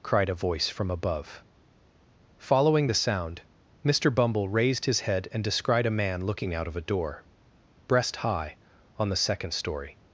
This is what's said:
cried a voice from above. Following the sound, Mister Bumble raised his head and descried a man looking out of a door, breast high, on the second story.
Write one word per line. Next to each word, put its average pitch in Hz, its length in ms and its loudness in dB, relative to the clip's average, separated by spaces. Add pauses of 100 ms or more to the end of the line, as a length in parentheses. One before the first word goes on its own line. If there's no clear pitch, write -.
cried 101 260 2
a 92 60 0
voice 87 340 -2
from 95 200 -4
above. 85 540 -4 (920)
Following 147 500 4
the 117 80 2
sound, 90 480 -2 (420)
Mister 147 260 2
Bumble 110 380 2
raised 117 380 0
his 127 160 0
head 95 320 -2
and 110 100 -2
descried 117 420 0
a 110 60 2
man 95 340 -2
looking 98 280 -2
out 82 140 -2
of 82 80 -8
a 85 60 -4
door, 82 440 -4 (640)
breast 123 300 2
high, 85 380 -2 (420)
on 104 120 0
the 95 60 0
second - 380 -2
story. 73 460 -6 (140)